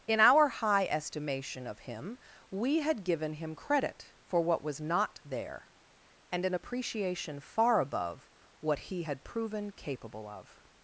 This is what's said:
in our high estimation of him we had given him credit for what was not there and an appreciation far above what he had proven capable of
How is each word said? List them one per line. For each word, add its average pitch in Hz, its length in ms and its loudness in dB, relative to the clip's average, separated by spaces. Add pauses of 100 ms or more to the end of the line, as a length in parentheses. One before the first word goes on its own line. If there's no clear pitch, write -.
in 220 120 2
our 277 280 8
high 208 380 2
estimation 139 800 -4
of 107 120 -8
him 131 380 -10 (320)
we 254 300 0
had 285 240 0
given 156 300 0
him 156 220 -6
credit - 680 -2
for 175 180 2
what 165 220 2
was 147 180 -4
not 170 440 0
there 104 440 -8 (640)
and 180 140 -2
an 180 100 0
appreciation 185 880 -4
far 226 420 4
above 95 500 -4 (280)
what 156 200 0
he 175 240 -6
had 151 240 -6
proven 208 460 -6
capable 110 560 -8
of 101 380 -16 (180)